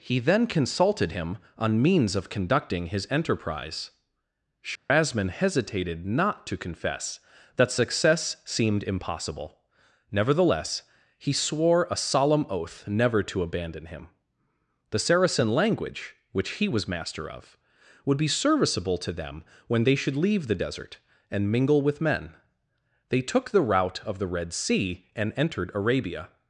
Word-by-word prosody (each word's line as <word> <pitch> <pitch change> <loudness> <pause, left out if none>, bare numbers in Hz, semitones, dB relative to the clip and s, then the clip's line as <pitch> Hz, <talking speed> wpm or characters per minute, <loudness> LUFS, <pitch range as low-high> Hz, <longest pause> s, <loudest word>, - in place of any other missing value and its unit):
He 125 - 0
then 190 - +4
consulted 180 - +2
him 90 +2 -6 0.2
on 110 +1 +2
means 145 - +4
of 100 -1 -3
conducting 95 - -1
his 100 +2 -5
enterprise. 155 +2 -3 0.7
Sherasmin 125 -12 +1
hesitated 95 - -2
not 100 - 0
to - - -6
confess - - -5 0.4
that - - +4
success 160 -1 +3
seemed 105 -7 0
impossible; 95 -3 -6 0.5
nevertheless 145 - +2 0.3
he 140 - -2
swore 165 +5 +3
a - - -2
solemn 150 +1 +3
oath 85 +3 -7
never 105 -1 +2
to 95 - -3
abandon 80 -2 -6
him. 85 - -14 0.8
The 110 - 0
Saracen 170 -10 +4
language, - - 0 0.2
which 95 0 -2
he 210 - +3
was 105 - -1
master - - -6
of, - - -16 0.5
would 140 +1 +2
be 155 -2 +2
serviceable 120 - +2
to 90 - -5
them 80 -2 -10 0.2
when 115 -1 +2
they 135 +3 +5
should 140 +1 -2
leave 190 +3 +1
the 105 -4 -1
desert, - - -7 0.3
and 100 0 -1
mingle 135 +5 +4
with 145 +2 0
men. 155 -3 -1 0.7
They 125 +1 +1
took 255 - -1
the 200 - +4
route 95 0 +1
of 105 -2 -6
the 100 - -2
Red 85 -1 -5
Sea, 90 +1 -1
and 110 0 -2
entered 135 - -1
Arabia. 120 +5 -1
115 Hz, 145 wpm, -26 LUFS, 95-155 Hz, 0.8 s, they